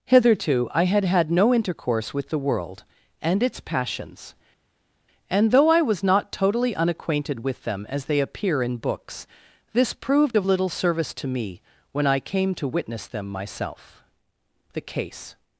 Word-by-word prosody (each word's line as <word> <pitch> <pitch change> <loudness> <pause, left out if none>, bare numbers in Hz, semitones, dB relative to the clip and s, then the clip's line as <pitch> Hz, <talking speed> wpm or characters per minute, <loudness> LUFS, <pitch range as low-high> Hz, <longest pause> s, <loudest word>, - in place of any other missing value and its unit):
Hitherto 220 - +5
I 170 +2 +3
had 200 +2 +2
had 175 -3 +3
no 195 +9 +5
intercourse 155 - -1
with 140 -1 -4
the 155 - -1
world 140 0 -3 0.4
and 185 +8 +1
its 250 - -1
passions; 125 -1 -5 1.0
and, 210 +4 +3
though 280 +5 +7
I 330 +1 +6
was 215 - 0
not 195 +1 +2
totally 230 +4 +1
unacquainted 155 -6 -2
with 135 -2 -4
them 105 -2 -4
as 140 0 -4
they 145 -2 +2
appear 150 -1 -1
in 120 0 -2
books, - - -6 0.5
this 250 +1 +3
proved 280 -4 +2
of 195 -2 +3
little 185 -1 +2
service 165 -2 -1
to 135 - -6
me 110 -9 -5 0.3
when 145 +1 0
I 135 -1 +3
came 190 +5 -1
to 145 - -4
witness 115 -8 -4
them 105 -4 -7
myself. 100 +1 -8 0.7
The - - -5
case - - -8
170 Hz, 160 wpm, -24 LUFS, 135-205 Hz, 1.0 s, though